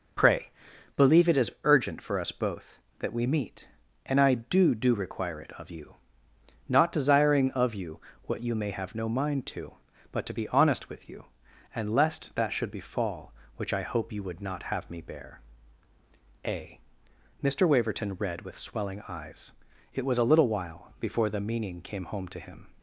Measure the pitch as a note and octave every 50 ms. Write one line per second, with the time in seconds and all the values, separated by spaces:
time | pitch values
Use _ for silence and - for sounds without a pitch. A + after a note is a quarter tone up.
0 | _ _ _ - - B2 F#2+ - - - _ _ - - - - - _ _ -
1 | C#3 C3+ D#3 E3+ E3 E3+ D#3 C#3 A#2+ - - _ - D3 D3 C3+ - G2+ E2 -
2 | - - G2+ F#2+ F2 - - _ A2 G2+ F2+ G2+ - - - _ _ _ _ _
3 | - G2+ A2 A#2 A#2+ B2 D3+ D#3 A#2 - _ - - - _ _ _ _ _ _
4 | _ - C3+ C#3 C#3 C#3 C3 A#2 A#2 _ - F#3+ F#3+ D#3 A#2+ A2 A#2+ B2 A#2 G2+
5 | F#2+ - - - F#2+ F2 D#2+ D2+ D#2 - - - D#2+ D#2+ E2+ D#2+ C#2+ - - _
6 | _ _ _ _ _ _ _ _ _ - _ _ _ - B2 C3+ E3 E3+ - D#3+
7 | C3 C#3 C#3+ C#3+ D3 D3 D3 C#3+ C3 C3 - B2+ B2 A#2+ G#2+ G2+ F2+ E2 D#2 -
8 | - - - _ _ - A2+ G#2 A#2+ A#2 A#2 A2 G#2+ G#2 F#2+ - F#2+ F#2 - A2
9 | A2+ A2+ A2+ B2+ C#3+ D3+ D3 C#3 C3 - - F2+ D#2 D2 - _ _ _ _ _
10 | _ - - A#2+ - - G#2 A#2 A2 - - C3+ D#3 D#3 C3 - - _ F2+ -
11 | - - D2 - - - _ _ _ - - - - _ - B2 G#2+ G#2 G#2+ B2+
12 | D3+ D#3+ D#3+ - - - - - A2+ G#2 - - B2 G#2 G#2+ G2 - - - B2+
13 | A#2 G#2+ F2+ - - - - - - - - - G#2+ - G#2+ G2 F#2 - - A#2
14 | A2 - G#2+ G#2 G2 F#2 E2+ F2+ G2+ G2 F#2 F2 - - G#2+ F#2 - - F2 E2+
15 | D#2 - D#2 C#2+ C2+ - - - - - - _ - - _ _ _ _ _ _
16 | _ _ _ _ _ _ _ _ - - G2+ E2 - - - - - - - _
17 | _ - _ _ _ _ _ _ - C#3 C3+ - F#3+ E3 D3 B2+ G#2+ A2+ G2+ -
18 | A2 G2+ G2 F2+ G#2 F#2 E2+ F2 G2+ F#2+ - - - - - A2+ G#2 G2 F#2+ G#2
19 | - - F2+ D#2+ D2+ D#2 - - - - - - - _ _ - _ _ _ C3+
20 | B2 C3+ B2+ A#2+ A#2 A#2+ D3+ E3 C#3+ A2+ A2 G2 F2+ E2+ D#2+ - - - - -
21 | - G2+ - A#2+ A2 G#2+ G2+ G2+ G2+ G#2+ A#2 A#2 A2 F#2+ F2 F2 - - - G2
22 | F2+ - - G2+ F#2+ F2 - E2+ - - E2+ E2 - - - -